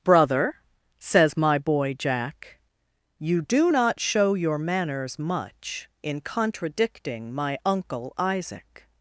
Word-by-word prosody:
"Brother," 155 -7 +6 0.4
says 155 -1 +5
my 155 -2 +4
boy 145 -1 0
Jack, 130 -3 -4 0.6
"you 170 +2 0
do 285 - +3
not 245 -6 +3
show 200 -2 +3
your 165 -5 0
manners 155 -6 -3
much 170 +4 -6
in 145 -1 -5
contradicting 175 - -3
my 140 -1 -3
uncle 180 -11 -2
Isaac!" 185 -1 -4
155 Hz, 115 wpm, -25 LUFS, 140-190 Hz, 0.6 s, Brother